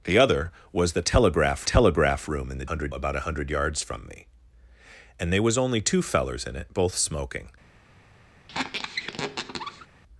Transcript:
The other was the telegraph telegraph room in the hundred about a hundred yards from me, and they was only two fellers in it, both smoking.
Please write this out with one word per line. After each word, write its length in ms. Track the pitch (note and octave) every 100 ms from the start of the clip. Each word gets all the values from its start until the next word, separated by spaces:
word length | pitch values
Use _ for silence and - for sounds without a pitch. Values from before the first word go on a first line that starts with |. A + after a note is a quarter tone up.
The 140 | - G2
other 340 | C3 C#2+ D#2+ - -
was 220 | F2 F2
the 100 | F2+
telegraph 640 | - B2+ G#2 D#2+ C#2+ C#2
telegraph 680 | - - A2 D2+ C#2+ C#2 -
room 220 | D2 B1+
in 80 | C2
the 80 |
hundred 300 | C2+ D#2+ D#2
about 240 | C#2 C#2+ C#2
a 40 |
hundred 300 | E2+ D2+ C#2
yards 320 | D2 D2+ D2+
from 240 | - A1+ -
me, 200 | - - _ - _ - - - - - -
and 140 | F2
they 80 | F#2+
was 160 | A2+ A2+
only 240 | C3 A#2
two 220 | G2+ F#3
fellers 440 | - D2+ C2 B1+ -
in 80 |
it, 180 | B1+ -
both 220 | - F2 -
smoking. 540 | - D2+ C#2 - - - - _ _ - _ _ _ _ - C4 C4 D#4 - - - - C#3 C#3 - - C6+ - - _ _